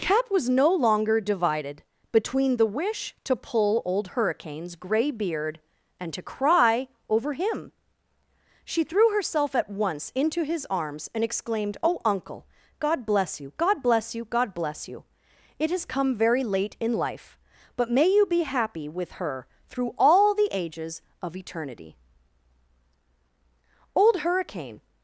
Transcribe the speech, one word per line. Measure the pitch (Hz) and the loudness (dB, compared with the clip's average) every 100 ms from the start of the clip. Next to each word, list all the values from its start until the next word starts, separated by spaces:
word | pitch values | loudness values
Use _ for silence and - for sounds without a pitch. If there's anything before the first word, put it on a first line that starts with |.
Cap | - 440 508 | 4 2 2
was | 392 240 | 0 2
no | 254 294 | 4 4
longer | 370 233 214 214 220 | 4 2 2 2 0
divided | 196 196 165 156 139 143 _ _ _ | 0 0 0 0 -6 -12 _ _ _
between | 226 - 269 269 240 | 2 2 2 2 4
the | 220 | 2
wish | 214 381 440 - _ | 2 -2 -4 -10 _
to | - 233 | -4 -4
pull | - 233 208 214 | 0 0 2 2
Old | 180 190 196 | 0 -2 -2
Hurricane's | - 202 - 160 147 175 | -2 -2 -2 -10 -10 -10
gray | 170 180 220 285 | -12 -2 0 0
beard | 226 196 156 156 156 _ _ _ _ | -2 -4 -2 -4 -8 _ _ _ _
and | 170 | -8
to | 180 | -8
cry | - - 277 339 233 233 262 _ - | -12 -2 2 4 4 2 -4 _ -2
over | 220 262 | -2 -2
him. | 262 403 220 143 _ _ _ _ _ _ _ _ _ | -4 -4 -4 -10 _ _ _ _ _ _ _ _ _
She | - - | -6 -2
threw | 311 359 453 | 0 4 4
herself | 415 - 311 285 | 4 -2 -2 0
at | 254 - | -2 -2
once | 196 202 151 - | -2 -2 -2 -6
into | 262 302 339 | -2 -2 0
his | 294 330 - | -2 -4 -4
arms | 185 151 151 - | -4 -4 -8 -8
and | 233 | -4
exclaimed: | 226 - - 220 208 202 | -2 -4 -4 -2 -2 0
"Oh, | - 359 220 | 0 2 0
uncle! | 202 - 117 - _ _ _ | 0 -4 -14 -14 _ _ _
God | 294 311 | -2 -2
bless | 220 202 185 - | 2 0 0 -6
you! | 139 - | -12 -2
God | 339 381 | 0 2
bless | 254 226 - 226 | 2 2 0 -10
you! | |
God | 226 233 240 | -4 -2 -2
bless | 175 156 151 - | -2 -4 -6 -12
you! | 117 - _ _ _ _ _ | -14 -16 _ _ _ _ _
It | 302 | -2
has | 349 | -2
come | - 269 269 220 | -2 0 0 2
very | 226 254 | 2 2
late | 240 196 202 - | 0 0 -2 -2
in | 226 | -2
life, | 220 139 117 - _ _ _ - - | 0 -2 -6 -16 _ _ _ -12 -4
but | 233 | 0
may | 240 359 | 4 4
you | 403 392 | 4 4
be | 339 285 | 2 0
happy | 262 220 160 147 | -2 -2 -4 -8
with | 170 175 - | -6 -8 -4
her | 170 131 - _ _ | -6 -6 -10 _ _
through | - 247 - | -6 -6 2
all | 269 370 415 | 4 6 4
the | 403 415 | 4 0
ages | 196 170 165 160 165 _ _ | 0 -4 -6 -8 -10 _ _
of | 175 175 | -8 -8
eternity!" | - 170 147 117 80 - _ _ _ _ _ _ _ _ _ _ _ _ _ _ _ _ _ _ _ | -10 -8 -8 -10 -16 -20 _ _ _ _ _ _ _ _ _ _ _ _ _ _ _ _ _ _ _
Old | - 427 381 | 4 6 6
Hurricane | 339 370 370 196 131 107 _ _ | 0 0 -2 -8 -10 -12 _ _